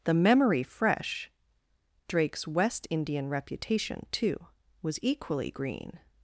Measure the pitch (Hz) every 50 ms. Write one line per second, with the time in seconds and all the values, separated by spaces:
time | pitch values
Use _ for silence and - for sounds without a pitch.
0 | _ - 165 165 175 202 247 269 285 233 175 127 131 - - - 220 214 - -
1 | - - - - - - _ _ _ _ _ _ _ _ _ _ _ _ _ _
2 | _ - - 170 160 147 - - - 160 151 170 190 233 - - - - 165 160
3 | 151 156 143 143 135 139 143 139 - - - - - - 220 208 - - - -
4 | - - - - 233 196 - - - - _ _ _ _ _ _ - 160 156 -
5 | - 247 294 _ - - 160 139 - - - - 139 135 95 50 50 - - -
6 | _ _ _ _